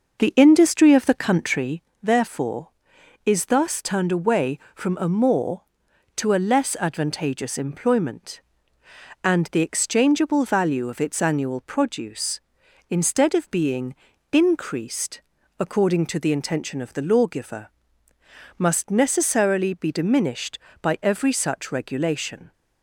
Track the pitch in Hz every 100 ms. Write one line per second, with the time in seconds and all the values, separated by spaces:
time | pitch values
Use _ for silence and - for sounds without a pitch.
0 | _ - 220 - 294 311 330 - 311 277
1 | - - - 175 - - 127 165 _ _
2 | 202 240 226 - 123 117 156 _ _ _
3 | _ _ - 196 - 254 320 - - 196
4 | 185 180 185 226 131 147 - - 202 180
5 | 175 196 254 170 113 185 _ _ _ _
6 | _ - 220 190 190 262 269 - 170 -
7 | 151 - 147 131 127 - 139 139 247 240
8 | 151 113 - - _ _ _ _ _ -
9 | - - 185 180 160 165 165 - - 226
10 | 269 294 311 294 247 196 175 135 120 120
11 | 151 - 165 147 131 127 - - 285 -
12 | 110 - - - _ _ _ _ _ 175
13 | 165 - 302 359 - 185 151 127 127 -
14 | _ _ _ 294 359 330 - 131 113 -
15 | - - _ _ _ _ 180 214 190 175
16 | 160 165 156 147 - 156 143 139 123 -
17 | 147 233 220 139 - 110 107 _ _ _
18 | _ _ _ - - _ 175 165 - 202
19 | 269 - 311 233 202 196 190 185 160 151
20 | 175 277 165 120 - - - _ 165 156
21 | 202 202 269 247 - 131 - 131 - 131
22 | 165 151 - - - _ _ _